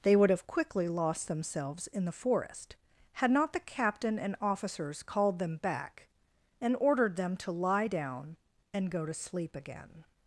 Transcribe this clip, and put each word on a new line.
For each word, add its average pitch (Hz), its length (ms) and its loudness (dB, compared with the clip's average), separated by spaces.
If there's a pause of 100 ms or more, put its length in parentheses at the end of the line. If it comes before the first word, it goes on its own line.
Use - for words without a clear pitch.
They 202 120 8
would 202 140 10
have 185 180 2
quickly 202 400 0
lost 165 400 0
themselves 156 600 -6
in 190 180 -4
the 170 60 -2
forest - 640 -2 (400)
had 254 140 2
not 294 240 4
the 349 60 -4
captain 220 580 -2
and - 240 -4
officers 190 640 -4
called 202 380 0
them 160 180 -2
back, 143 500 -6 (540)
and 247 140 2
ordered 254 400 4
them 185 200 -2
to - 160 -6
lie 190 360 2
down 151 500 -4 (380)
and 190 180 -2
go 165 140 -2
to 156 80 -6
sleep 170 420 -6
again. 143 480 -14 (240)